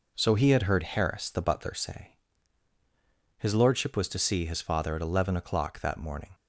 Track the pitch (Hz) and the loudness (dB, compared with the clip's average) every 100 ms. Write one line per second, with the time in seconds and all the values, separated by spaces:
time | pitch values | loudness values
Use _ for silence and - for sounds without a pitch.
0 | _ - - 107 139 131 95 95 82 - | _ -2 2 4 6 4 4 2 2 0
1 | 95 - - - 85 - - - - - | -2 -2 -6 -2 0 -2 -4 -8 -10 -10
2 | - _ _ _ _ _ _ _ _ _ | -16 _ _ _ _ _ _ _ _ _
3 | _ _ _ _ 110 107 123 127 131 - | _ _ _ _ 0 4 4 4 -2 -2
4 | 92 - - 95 82 82 - 80 80 78 | -4 -2 -2 0 -2 -6 -2 -2 0 -4
5 | 82 92 92 90 - 87 73 - 76 - | 0 0 0 -2 -2 -4 -4 -6 -6 -6
6 | 80 73 - - | -8 -8 -12 -20